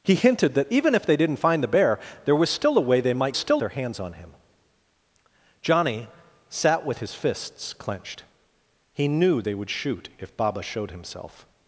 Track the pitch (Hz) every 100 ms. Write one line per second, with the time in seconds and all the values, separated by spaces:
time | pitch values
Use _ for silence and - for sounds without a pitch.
0 | - 190 247 254 151 127 139 247 311 233
1 | - 147 160 139 165 165 117 185 160 107
2 | - - - 147 165 - 294 262 123 127
3 | 123 123 135 123 - 294 104 143 127 107
4 | 92 82 85 - _ _ _ _ _ _
5 | _ _ _ _ _ _ - 165 160 110
6 | 110 - - _ _ - 160 160 147 120
7 | 107 - 143 101 - - - - - 98
8 | - - - _ _ _ _ _ _ -
9 | 143 151 185 139 104 101 101 - 143 101
10 | - - 95 - 110 98 92 113 101 87
11 | 85 90 87 - _ _